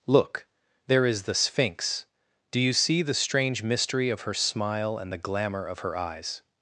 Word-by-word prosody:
Look, -, -, +3 dB, 0.4 s
there 130 Hz, 0 st, +5 dB
is 110 Hz, -5 st, 0 dB
the -, -, -3 dB
Sphinx! -, -, +1 dB, 0.5 s
Do 125 Hz, -, 0 dB
you 125 Hz, 0 st, +3 dB
see 160 Hz, +7 st, +4 dB
the 145 Hz, -5 st, -1 dB
strange 130 Hz, -5 st, +1 dB
mystery 120 Hz, +3 st, +1 dB
of 110 Hz, -4 st, -3 dB
her 105 Hz, -, -5 dB
smile 105 Hz, +1 st, -1 dB
and 95 Hz, -2 st, -9 dB
the 95 Hz, -, -6 dB
glamour 100 Hz, +1 st, -4 dB
of 90 Hz, -, -9 dB
her -, -, -5 dB
eyes? 85 Hz, -2 st, -6 dB
110 Hz, 180 wpm, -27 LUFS, 95-125 Hz, 0.5 s, there